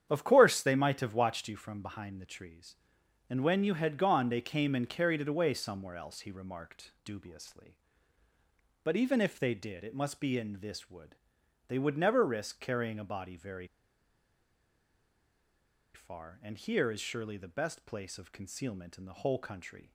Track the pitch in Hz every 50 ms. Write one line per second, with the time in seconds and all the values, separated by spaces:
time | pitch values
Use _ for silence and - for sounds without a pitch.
0 | _ _ 147 143 - - 233 - 240 175 - - - 135 135 135 139 143 131 -
1 | 135 110 104 117 120 113 - - - - 107 - - 110 107 101 95 98 - 110
2 | 104 101 98 95 92 - - - 95 85 82 82 80 - - _ _ _ _ _
3 | _ _ _ _ _ _ 123 131 131 160 185 196 202 208 190 151 165 160 147 135
4 | 185 196 180 139 123 120 120 120 120 - - 151 147 143 135 127 120 - - -
5 | 175 170 165 151 143 147 147 170 175 151 120 - - - 101 98 95 92 87 85
6 | 78 73 - - - 104 95 95 92 92 92 85 82 - - - - - _ _
7 | _ - 104 98 - 90 80 76 - - - - - - - _ _ _ _ _
8 | _ _ _ _ _ _ _ _ _ _ _ _ _ _ _ _ _ 156 165 208
9 | 254 254 277 240 208 180 - - 143 123 117 98 - 107 95 85 92 113 131 135
10 | 143 139 - - 151 139 127 123 110 107 101 95 98 104 98 - - _ 92 87
11 | 76 - - _ _ _ _ _ _ _ _ _ _ - 123 131 135 151 139 147
12 | 170 202 233 262 233 143 117 107 101 - - _ - - 127 120 117 113 110 107
13 | 104 90 107 95 92 92 90 85 - 98 95 92 90 90 _ _ _ _ _ _
14 | _ _ _ _ _ _ _ _ _ _ _ _ _ _ _ _ _ _ _ _
15 | _ _ _ _ _ _ _ _ _ _ _ _ _ _ _ _ _ _ _ -
16 | - - 90 82 80 80 90 117 - 104 110 101 - - 233 208 143 117 107 101
17 | - - - 120 110 107 104 98 92 87 - 139 151 165 - - _ - 117 104
18 | 95 90 - - 90 - - - 98 90 - - 139 127 104 92 87 87 - -
19 | 95 92 92 - - 139 131 127 - - 104 90 - - - 92 90 _